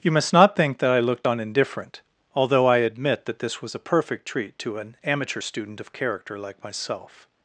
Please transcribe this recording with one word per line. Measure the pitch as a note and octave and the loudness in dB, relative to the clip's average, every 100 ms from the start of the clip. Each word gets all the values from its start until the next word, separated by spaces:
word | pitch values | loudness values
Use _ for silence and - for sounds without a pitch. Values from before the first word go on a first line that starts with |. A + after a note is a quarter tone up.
You | F3 | 2
must | D#3 - | 2 4
not | F3 G3+ | 6 6
think | - D3+ B2+ | 6 0 2
that | C3 | 2
I | B2+ | 4
looked | A#2+ B2 | 2 0
on | B2+ A#2 | -2 -2
indifferent, | A2 A2 C#3 - F#2 - _ _ _ | -2 0 0 -2 -12 -20 _ _ _
although | C#3 C3 C3 B2+ | 0 2 4 6
I | A#2+ | 4
admit | A#2 A2+ C#3+ A#2 | 2 0 -2 -2
that | - - | -4 -6
this | A#2 - | -6 -8
was | A#2 | -10
a | - | -12
perfect | - E3 - A#2 | 0 0 0 -8
treat | - C#3 G2+ - | -6 -8 -8 -8
to | B2 G#2+ | -8 -8
an | G#2+ B2 | -12 -10
amateur | D3+ C#3+ C3 A2 | -4 -4 -4 -8
student | - - G#2 G#2+ | -8 -10 -10 -12
of | G#2 | -16
character | - B2+ G2 - G2+ | -6 -6 -6 -10 -12
like | G2+ - | -12 -12
myself. | G#2+ - - G2+ - - _ _ | -12 -10 -8 -8 -10 -20 _ _